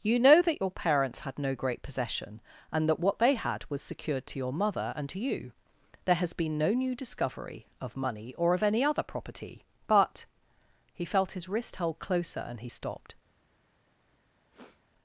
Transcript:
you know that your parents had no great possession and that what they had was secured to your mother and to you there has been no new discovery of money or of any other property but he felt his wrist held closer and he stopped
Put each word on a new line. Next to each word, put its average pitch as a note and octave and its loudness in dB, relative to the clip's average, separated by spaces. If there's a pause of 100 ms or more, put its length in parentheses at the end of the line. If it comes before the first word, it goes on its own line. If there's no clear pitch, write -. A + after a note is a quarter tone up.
you A3+ 2
know C#4 10
that G#3+ 0
your F#3+ 0
parents C#3 0
had - -6
no C#3 0
great B2+ -4
possession A#2 -6 (300)
and D#3 2
that D#3+ 2
what F3+ 0
they B3+ 6
had A#2 -4
was C#3+ 0
secured - -4
to - -6
your B2+ -2
mother D3 -2
and C#3+ -4
to F#3 -6
you G3+ -4 (540)
there F3+ 6
has E3 -2
been D#3 -2
no D#3 2
new B3+ -2
discovery B2 -6 (120)
of B2 -8
money A#2+ -4
or E3+ 2
of F#3 0
any G#3+ 2
other D4 0
property - -8 (180)
but - 4 (680)
he F3 -6
felt F#3+ 0
his F3+ -8
wrist G#3+ -4
held E3 -4
closer F3 -2
and A2+ -10
he A#2 -6
stopped - -6 (1900)